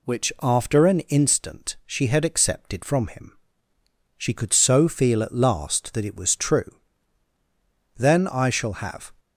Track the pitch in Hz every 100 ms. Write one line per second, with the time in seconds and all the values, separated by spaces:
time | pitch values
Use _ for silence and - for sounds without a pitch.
0 | - 120 - - 135 123 - 147 175 190
1 | - 143 143 - - - - - _ -
2 | 131 151 160 - - - _ 92 - 139
3 | 120 - - _ _ _ _ _ _ _
4 | _ _ - 113 107 - - 131 160 -
5 | 127 113 110 123 127 87 76 - - 117
6 | 104 98 92 - - 143 - _ _ _
7 | _ _ _ _ _ _ _ _ _ -
8 | 131 170 190 127 127 - 113 90 98 -
9 | - - _